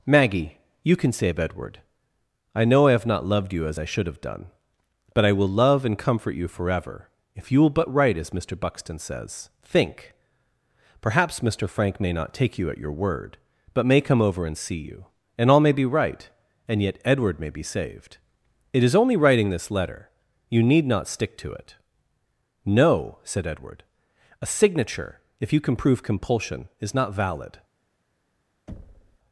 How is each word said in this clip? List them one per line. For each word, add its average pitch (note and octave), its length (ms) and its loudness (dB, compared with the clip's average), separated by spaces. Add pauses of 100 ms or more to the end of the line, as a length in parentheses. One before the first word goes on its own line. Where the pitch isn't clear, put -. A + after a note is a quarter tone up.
"Maggie, G#2 520 2 (260)
you E3 120 4
can C3+ 160 0
save F2+ 260 -2
Edward. D#2+ 440 -6 (720)
I A2+ 100 2
know C#3 220 6
I C3+ 40 6
have A#2 140 2
not G2 200 0
loved F#2+ 280 0
you E2 140 -2
as D#2 120 -6
I D#2 80 -6
should F#2 220 -4
have D2+ 140 -10
done; G#1+ 260 -10 (680)
but A2 120 4
I G2+ 80 4
will G2 160 2
love C3 360 2
and G#2+ 140 0
comfort A2+ 360 -2
you E2+ 120 -4
forever, - 640 -6 (260)
if - 160 -12
you C3+ 100 6
will D#3 80 6
but D3 240 -2
write C3 240 2
as D#2+ 160 -8
Mister F2+ 220 -8
Buxton E2 440 -8
says. - 500 -12 (120)
Think! - 520 -2 (880)
Perhaps D#3+ 420 -2
Mister A2 240 -2
Frank G2+ 320 -2
may F2+ 140 0
not E2 200 -4
take - 240 -4
you F2 120 -2
at - 80 -8
your D2 160 -8
word, D2+ 460 -6 (340)
but B2 120 0
may C3 140 6
come C3+ 220 2
over F#2 240 0
and D#2 120 -6
see E2+ 240 -8
you, - 260 -16 (300)
and A#2 140 4
all D3 100 8
may D3+ 120 4
be C3+ 120 0
right, B2+ 440 -4 (400)
and G#2+ 120 0
yet G2 220 -2
Edward A#2 380 0
may D#2 80 -8
be D#2 140 -12
saved. - 560 -10 (540)
It B2 120 4
is B2 100 2
only A#3 220 4
writing B2+ 320 4
this F2+ 220 -6
letter; F#2 400 -4 (380)
you A#2 140 4
need C#3+ 240 4
not G2+ 220 -2
stick - 300 -6
to D2 120 -10
it." - 240 -16 (880)
"No!" G#2 600 2
said F#2 200 -6
Edward. C#2 380 -10 (580)
"A - 60 -8
signature, D#3 720 -2 (220)
if A2+ 100 -4
you D3+ 80 2
can C3+ 160 0
prove C3 280 0
compulsion, G#2 680 -4 (100)
is G#2 160 -10
not A2+ 180 -2
valid. F#2 460 -6 (1700)